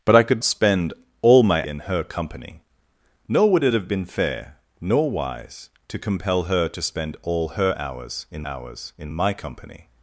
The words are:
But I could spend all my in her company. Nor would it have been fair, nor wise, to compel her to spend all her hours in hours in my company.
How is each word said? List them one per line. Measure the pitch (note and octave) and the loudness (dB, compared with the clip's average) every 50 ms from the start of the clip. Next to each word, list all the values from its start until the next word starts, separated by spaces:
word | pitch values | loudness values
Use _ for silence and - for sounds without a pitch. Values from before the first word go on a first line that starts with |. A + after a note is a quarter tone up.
| _ | _
But | - G#2+ | 8 6
I | A#2 A2+ | 6 6
could | - B2+ A2+ - | 6 0 0 0
spend | - - _ A2 G#2 G2 F#2 E2+ D#2 - _ _ _ _ _ | -6 0 _ 2 2 4 2 0 -4 -6 _ _ _ _ _
all | - A#2 B2+ C3 A#2 | 6 8 8 8 8
my | G2+ E2+ D#2+ C#2 | 6 4 2 0
in | D2 D2 C#2+ | -4 -8 -10
her | - - F#2 E2+ D#2+ | -6 -4 -4 -4 -4
company. | - - F2 E2 D2+ - C#2 B1 - D#2 - _ _ _ _ _ _ _ _ _ _ _ _ _ | -4 -6 -6 -6 -6 -10 -14 -14 -16 -18 -20 _ _ _ _ _ _ _ _ _ _ _ _ _
Nor | - A2 E3 G#3 G#3+ | -2 2 2 4 4
would | F#3+ E3 C#3+ | 4 4 4
it | B2+ | 4
have | A2+ A2 F#2 F#2 | 2 2 0 0
been | G2+ F#2+ F#2 | -2 -2 -2
fair, | - - - F2+ D2+ B1+ A1 - C2 - _ _ _ _ _ | -4 -2 -2 0 0 -2 -6 -10 -16 -20 _ _ _ _ _
nor | F2+ F#2 A2 C#3 D#3 D3 | -2 0 2 2 2 0
wise, | G#2+ D#2+ C#2 C2 B1 A#1 A1+ - - - - _ _ _ _ - | -2 -4 -4 -6 -8 -10 -14 -18 -20 -20 -20 _ _ _ _ -12
to | - G2+ | -10 -8
compel | - G#2+ G2+ F2+ E2+ G2+ F#2 F#2 E2+ | -4 -4 -4 -2 -2 0 0 0 0
her | E2+ F#2+ F2+ E2+ D#2+ | 0 0 0 0 -2
to | - - | -4 -6
spend | E2+ - _ E2 D#2+ D#2 D2+ - | -8 -6 _ -6 -6 -6 -8 -8
all | - E2+ E2+ E2 E2 D#2 | -6 -4 -2 -2 -2 -4
her | - G#2 G2 F#2+ E2+ - | -2 0 0 0 0 -2
hours | C#2+ C2+ C2 B1+ B1 A#1 - - - _ | -6 -8 -8 -10 -12 -12 -12 -14 -14 _
in | F2 D#2 D2+ | -12 -10 -10
hours | D2 C#2 C2 B1 B1 A#1+ - - - _ | -8 -10 -10 -12 -14 -14 -16 -18 -18 _
in | - D#2 D2+ | -14 -12 -10
my | E2 D#2+ F#2 G2+ | -4 -2 -2 -2
company. | G2 - - D2 B1 - - - D#2+ D#2+ - _ _ _ | -2 -4 -10 -12 -12 -12 -18 -18 -18 -20 -20 _ _ _